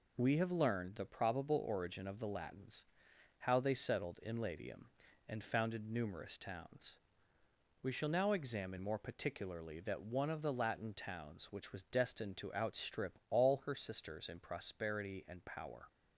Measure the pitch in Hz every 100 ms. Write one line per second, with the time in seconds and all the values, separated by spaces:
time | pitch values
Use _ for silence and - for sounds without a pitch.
0 | _ - 123 151 180 180 139 95 90 101
1 | 95 - 113 127 139 151 - 101 87 92
2 | 98 101 107 98 80 90 98 - - _
3 | - - - _ - 127 135 131 - 107
4 | 90 85 107 117 107 78 60 50 - _
5 | - _ - 113 - 117 113 110 107 117
6 | 113 85 - - - 90 - - - -
7 | _ _ _ _ _ _ _ _ 131 123
8 | 151 170 202 202 131 110 92 92 98 107
9 | - - 143 - 98 85 82 80 104 92
10 | 101 127 147 156 151 123 113 92 110 104
11 | - 90 76 87 - 98 - 95 - 127
12 | 123 - 104 92 101 98 110 - - -
13 | 92 - _ 110 127 139 - 135 - 110
14 | - 78 - 87 - 87 - - 107 107
15 | 101 95 - 90 - - 76 58 - _
16 | _